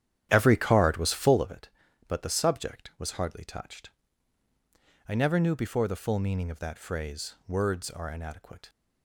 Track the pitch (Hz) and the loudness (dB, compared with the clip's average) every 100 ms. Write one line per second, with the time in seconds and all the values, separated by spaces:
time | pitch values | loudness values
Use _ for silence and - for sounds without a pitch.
0 | _ _ _ 107 127 113 - 110 82 78 | _ _ _ 6 6 4 6 6 6 2
1 | 82 - - 120 - - - _ _ _ | -4 2 4 4 2 -8 -20 _ _ _
2 | _ 87 - - 170 131 - - - _ | _ -6 -4 -2 -2 -2 -10 -12 -20 _
3 | - - 85 - - - - - - _ | -10 -6 -6 -6 -14 -14 -14 -18 -20 _
4 | _ _ _ _ _ _ _ _ _ _ | _ _ _ _ _ _ _ _ _ _
5 | - 107 143 175 170 151 110 123 107 95 | -6 0 2 2 2 0 -2 0 -2 -2
6 | - 104 98 92 87 80 80 78 - 85 | -2 0 0 -2 -4 -6 -8 -10 -8 -6
7 | 78 71 - - - 92 101 90 - - | -6 -10 -14 -16 -6 -2 -2 -2 -8 -10
8 | 82 80 80 78 - - - _ _ _ | -10 -8 -10 -12 -18 -20 -20 _ _ _